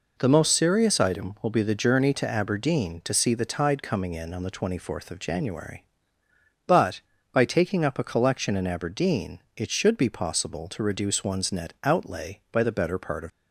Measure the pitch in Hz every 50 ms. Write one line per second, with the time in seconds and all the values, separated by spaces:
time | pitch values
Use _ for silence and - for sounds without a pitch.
0 | _ _ _ _ - 127 139 160 156 - - - 160 170 185 220 226 214 - -
1 | 101 92 90 92 - 92 101 - - 113 - 113 104 107 107 101 - 120 127 131
2 | 135 139 139 - - 117 117 110 104 107 104 104 113 147 170 151 101 82 82 82
3 | _ - 104 - - 123 117 113 113 - - - 147 147 143 139 - - 123 101
4 | 92 90 85 82 82 82 90 90 90 92 - - - 95 90 87 - - 82 78
5 | - - 85 - - - 82 180 160 113 85 76 - - - - _ _ _ _
6 | _ _ _ _ _ _ _ _ _ _ _ _ _ - 180 165 113 90 - -
7 | _ _ _ _ _ _ - 135 123 - - 165 180 - - 180 156 139 - -
8 | 156 - - 117 120 131 135 - - - 104 95 92 92 87 85 87 85 107 -
9 | 170 190 165 104 80 80 90 - _ _ _ - 113 - - - - 202 226 -
10 | 135 107 - - 90 82 80 - - 80 80 78 80 87 - - 110 104 98 90
11 | 104 101 98 - - 104 95 95 92 - 101 90 82 - - _ - 135 160 -
12 | - - 92 82 78 87 101 _ _ _ - 117 117 117 107 107 87 80 90 92
13 | - - 78 80 80 80 _ _ _ _